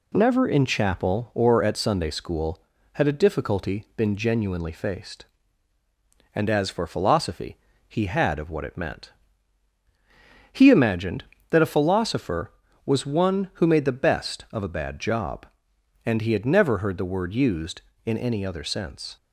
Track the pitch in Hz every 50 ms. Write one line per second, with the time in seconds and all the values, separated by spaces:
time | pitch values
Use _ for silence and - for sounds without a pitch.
0 | _ _ - 175 208 254 240 254 254 - - 143 135 - - - 110 98 87 -
1 | - 92 92 113 123 - _ 117 117 120 117 110 - 107 110 - - 120 104 92
2 | 82 78 - - - - 85 78 80 80 - _ _ _ _ _ _ _ _ -
3 | 147 143 143 143 196 208 - 139 - - 104 92 - - 98 110 - _ _ -
4 | 113 104 101 98 110 113 113 117 107 98 90 85 85 80 82 - - 107 90 -
5 | - - - - - _ _ _ _ _ _ _ _ _ _ _ _ _ _ _
6 | _ _ _ _ _ _ _ - 104 101 110 104 95 92 - - 87 - - 90
7 | 92 107 143 - - - 92 - 57 - - _ _ _ _ _ _ _ - 120
8 | 104 85 110 165 151 101 76 69 78 82 82 76 73 65 _ - 87 78 53 -
9 | - - _ _ _ _ _ _ _ _ _ _ _ _ _ _ _ _ _ _
10 | _ _ _ _ - - - - _ _ _ - 165 185 254 160 127 107 92 87
11 | 92 90 - - - - _ _ _ _ - 160 160 156 - 156 147 160 190 220
12 | 226 - - 120 - - 87 82 85 - _ _ _ _ _ _ _ - 139 131
13 | - 139 143 165 180 190 190 196 190 - _ - 175 165 160 156 135 147 127 131
14 | - 160 117 - - - - - - _ - 113 98 92 85 82 73 69 71 -
15 | - 107 110 117 98 71 55 - - - _ _ _ _ _ _ _ _ _ _
16 | _ 117 113 113 107 113 113 101 107 127 165 208 208 147 110 92 104 101 92 87
17 | 98 90 92 92 90 90 101 123 143 123 90 78 80 - - - _ _ _ _
18 | _ 113 113 - - 123 117 101 98 95 90 78 73 - - 117 98 71 58 -
19 | - - - _ _ _